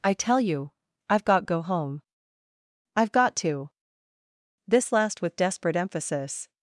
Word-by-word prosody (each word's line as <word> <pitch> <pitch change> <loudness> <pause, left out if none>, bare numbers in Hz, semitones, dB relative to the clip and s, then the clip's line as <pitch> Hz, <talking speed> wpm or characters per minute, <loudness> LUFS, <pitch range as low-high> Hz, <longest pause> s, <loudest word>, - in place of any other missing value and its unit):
I 195 0 +4
tell 245 +6 +2
you 150 - -2 0.4
I've 210 0 +3
got 195 -3 +4
go 170 -1 -1
home. 160 -5 -4 0.9
I've 220 0 +3
got 250 -1 +4
to!" 145 -5 -2 1.0
This 240 +1 +3
last 215 -2 +2
with 170 -1 -3
desperate 180 -2 0
emphasis. 155 -6 -4
180 Hz, 135 wpm, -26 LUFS, 160-215 Hz, 1.0 s, I